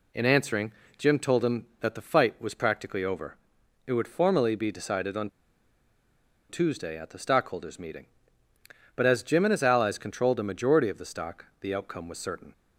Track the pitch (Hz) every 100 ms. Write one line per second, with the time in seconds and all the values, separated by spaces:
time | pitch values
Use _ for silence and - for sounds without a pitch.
0 | _ - 120 139 - 107 110 - _ _
1 | 147 147 - 127 117 120 - _ 113 110
2 | - 165 117 - 110 - 117 104 - 101
3 | 92 87 76 - _ _ _ _ - 120
4 | 107 - 180 180 117 110 107 92 - 98
5 | 95 101 104 _ _ _ _ _ _ _
6 | _ _ _ _ _ - 170 135 85 80
7 | 80 - - 131 - 90 82 - 82 71
8 | 67 _ _ _ _ _ - - _ -
9 | 127 123 - 160 208 202 131 123 107 95
10 | 107 - 123 123 104 90 123 156 113 90
11 | 90 - 82 - - _ 98 98 - 92
12 | 85 80 98 87 73 _ _